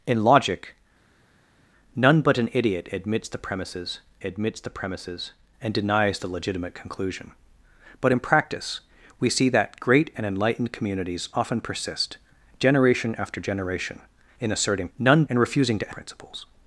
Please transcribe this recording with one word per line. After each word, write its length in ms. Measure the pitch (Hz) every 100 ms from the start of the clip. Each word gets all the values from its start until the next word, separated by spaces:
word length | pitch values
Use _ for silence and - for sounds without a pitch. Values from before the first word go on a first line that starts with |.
| -
In 160 | 117
logic, 520 | 107 139 - 87 - _ _ _ _ _ _ _ _ _ _ _ _
none 260 | 120 127 156
but 160 | 147 123
an 120 | 117
idiot 360 | 127 113 90 -
admits 360 | 98 101 110 -
the 120 | -
premises 640 | - 98 87 92 87 - _ _
admits 360 | 98 90 107 -
the 120 | -
premises 640 | - 98 90 92 87 - _ _ _
and 140 | 117
denies 420 | 107 101 107 104 95
the 80 | 92
legitimate 460 | 87 101 92 87
conclusion. 600 | - - - 95 - - _ _ _ _ _ - -
But 120 | 131
in 100 | 123
practice, 600 | - 156 - 101 - - _ _ - -
we 100 | 123
see 200 | - 131
that 320 | 117 101 -
great 300 | - 135 160
and 100 | -
enlightened 460 | 107 95 110 120 120
communities 580 | - 107 98 90 87 -
often 280 | - 117 117
persist, 560 | - 98 - 82 - - _ _ _ _
generation 540 | 131 143 127 123 113 113
after 220 | 101 -
generation, 600 | 92 98 92 92 - - - _ _ _
in 140 | 113
asserting 360 | 98 - 98 87 -
none, 260 | 120 156 147
and 100 | 120
refusing 380 | 117 143 123 104
to 160 | -
principles. 580 | - - - - - - _